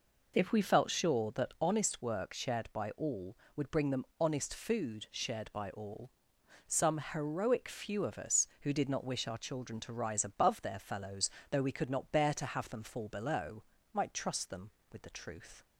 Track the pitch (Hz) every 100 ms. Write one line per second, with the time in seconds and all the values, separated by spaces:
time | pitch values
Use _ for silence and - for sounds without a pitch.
0 | _ _ _ - 185 220 185 165 139 -
1 | 175 123 107 - 117 - 165 160 - -
2 | 120 104 90 - - 117 107 110 107 -
3 | 156 107 90 - - - 143 160 143 131
4 | - _ 160 147 - - - 226 139 107
5 | - - - 110 107 104 101 - 104 107
6 | 123 _ _ _ _ - - - 165 156
7 | - 165 147 160 226 247 - - - 208
8 | 135 - - - - - 147 143 139 135
9 | 127 127 - 113 - 131 123 113 - 117
10 | 110 107 101 - 180 226 104 98 - 104
11 | 98 98 - - - 143 135 - 131 135
12 | - 151 147 147 131 - - 113 107 127
13 | 107 101 123 139 80 107 - _ _ 208
14 | 190 - 190 - - 92 92 _ _ -
15 | - - - 82 - - _